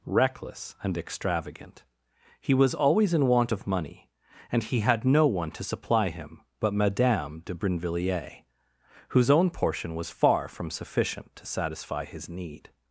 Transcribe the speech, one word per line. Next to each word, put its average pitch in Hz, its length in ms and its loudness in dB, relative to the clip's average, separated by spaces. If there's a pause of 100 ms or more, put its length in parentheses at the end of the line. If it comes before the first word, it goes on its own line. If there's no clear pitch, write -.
Reckless - 760 -2
and 95 140 0
extravagant, 85 840 -6 (560)
he - 140 0
was 131 200 4
always 165 400 4
in 147 140 4
want 120 260 4
of - 160 -2
money, 92 420 -4 (420)
and 117 120 2
he 123 160 -2
had 110 240 2
no 143 240 4
one 87 240 0
to - 120 -12
supply 107 460 0
him 82 340 -8 (180)
but 104 140 0
Madame 101 720 0
de 90 100 -6
Brinvilliers, 87 880 -2 (680)
whose 123 220 2
own 170 200 4
portion 82 440 -4
was 82 160 -6
far 87 380 2
from 80 220 -8
sufficient - 640 -6
to - 100 -20
satisfy 78 600 -6
his - 240 -12
need. 85 420 -12 (200)